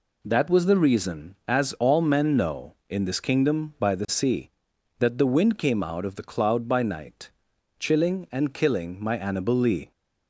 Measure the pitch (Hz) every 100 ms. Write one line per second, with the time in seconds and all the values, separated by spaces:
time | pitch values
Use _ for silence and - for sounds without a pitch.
0 | _ _ 107 113 156 180 180 196 151 117
1 | 92 80 80 - - 127 135 - 123 156
2 | 160 143 151 139 85 69 62 _ _ 101
3 | 95 90 - 131 135 156 156 _ 104 92
4 | 104 - 139 90 - _ _ _ _ _
5 | 120 123 139 139 220 220 147 110 82 82
6 | 98 95 - - 107 117 117 127 113 80
7 | 73 _ - _ _ _ _ _ - 156
8 | 175 185 175 131 143 - 151 104 85 92
9 | 107 113 98 98 95 123 120 87 - _
10 | _ _